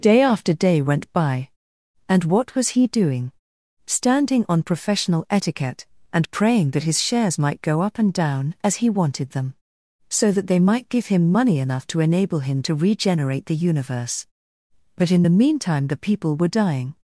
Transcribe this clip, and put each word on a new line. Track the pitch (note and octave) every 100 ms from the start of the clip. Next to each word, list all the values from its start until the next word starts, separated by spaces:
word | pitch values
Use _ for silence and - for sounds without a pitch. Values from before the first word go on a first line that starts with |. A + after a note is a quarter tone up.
Day | G#3+ A3+
after | C4+ G#3+ -
day | D#3+ F#3 D#3+
went | C#3 D3 -
by, | F3+ D3+ B2+ C3+ _ _ _ _ _ -
and | F#3+
what | E3 G3 B3+
was | C4 A#3+
he | B3 B3+
doing? | A#3 E3+ B2+ B2 _ _ _ _ _
Standing | - - B3 C4+ C#4 C4 G#3+
on | E3+
professional | - E3+ - G3+ - E3 -
etiquette, | G3+ F3+ - C3 - - - -
and | E3+ D#3
praying | - G#3 A#3+ D3
that | C#3+ D#3
his | D#3
shares | - A#3+ G#3+ D#3
might | C#3+ -
go | - D#3
up | G3+ -
and | G#3+
down | F3+ D#3 C3+ C#3 -
as | G#3 -
he | A#3+
wanted | G3 D#3 - C3
them, | C#3 C3 - _ _ _ _ _
so | - G#3+
that | G3 F#3+
they | F3+
might | F#3 A#3+ -
give | B3 -
him | F#3+ E3+
money | G3+ B3+ D3+
enough | C3 C3 -
to | E3
enable | D#3+ F3 G3 D#3+
him | C3+ C3+
to | B2+
regenerate | D3+ F#3 G#3+ G3+ E3+ C3+ C3+ -
the | D#3+
universe. | F3 D#3 B2+ B2 A#2+ - - _ _ _ _ _ _
But | - E3+
in | F3+
the | F3
meantime | F3+ C4+ D4+ F3+ D3 C#3
the | C#3+
people | - G#3 D#3+ D3
were | E3+ A3
dying. | G3+ C3+ B2+ - _